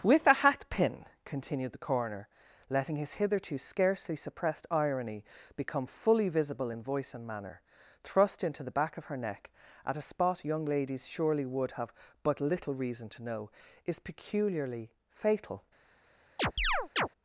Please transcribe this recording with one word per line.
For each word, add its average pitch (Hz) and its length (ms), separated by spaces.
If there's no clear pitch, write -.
"With 262 220
a 269 80
hat 277 380
pin," - 340
continued 131 480
the - 120
Coroner, 113 440
letting 135 260
his 147 200
hitherto 190 440
scarcely 185 560
suppressed - 560
irony 131 540
become 131 300
fully 220 420
visible 143 420
in 113 140
voice 135 320
and 117 100
manner, 104 380
"thrust - 400
into 151 200
the 127 80
back 156 280
of 151 60
her 143 120
neck 113 340
at 135 100
a 147 60
spot 180 420
young 156 220
ladies 135 400
surely 156 400
would 131 260
have 120 220
but 143 180
little 147 340
reason 120 340
to 117 140
know 110 260
is 170 160
peculiarly 147 920
fatal! - 580